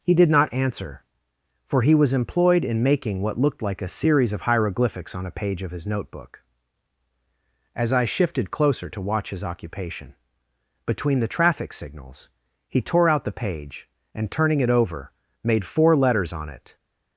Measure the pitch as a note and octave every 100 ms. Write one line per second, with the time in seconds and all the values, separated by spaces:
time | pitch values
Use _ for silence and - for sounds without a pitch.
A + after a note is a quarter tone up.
0 | - E3+ E3+ D3+ D3+ B2+ C3+ - E2 C2+
1 | _ _ _ _ _ _ - C3+ A#2+ D#3
2 | C#3 C3 A#2+ F3 F3+ F3 C3 A2+ B2+ C#3+
3 | - F#2+ G#2 - C#3+ - G#2+ G2 F#2 -
4 | D#3+ D3 A#2 G2+ - A#2 G#2+ F#2+ B2 -
5 | F2 F#2 F#2 - G2+ F#2 F#2 F2 F2+ G#2
6 | C#2+ D2+ B1 - _ _ _ _ _ _
7 | _ _ _ _ _ _ _ - A#2 B2+
8 | A#2+ - - - G2 - D3 - E2 G2+
9 | F#2+ G#2+ - F#2 F#2 F2 E2 - F2 -
10 | C#2 - _ _ _ _ _ _ - A2+
11 | D3 C3+ A2+ - E3+ - F2 - D2 D2
12 | C2 C2 - _ _ _ _ C3+ - E3+
13 | E3+ D3+ - - A2 D#2+ D2 - - _
14 | _ - G#2+ - D#3 D3+ A#2+ B2 G#2+ D2+
15 | C2+ _ _ _ A#2 A2+ F#2 - D#3+ D3+
16 | C3 A2 E2 E2 D2+ C2+ - _ _ _
17 | _